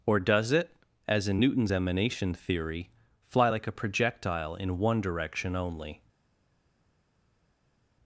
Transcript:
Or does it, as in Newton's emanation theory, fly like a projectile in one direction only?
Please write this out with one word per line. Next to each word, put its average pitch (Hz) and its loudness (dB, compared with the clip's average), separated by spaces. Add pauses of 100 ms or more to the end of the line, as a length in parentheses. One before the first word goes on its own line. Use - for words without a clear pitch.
Or 104 4
does 107 2
it, 165 2 (360)
as 104 0
in 98 2
Newton's 120 2
emanation 92 0
theory, 82 -6 (300)
fly 123 2
like 113 -2
a 107 -6
projectile 90 -2
in 92 -4
one 113 2
direction 90 -4
only? 80 -6 (2000)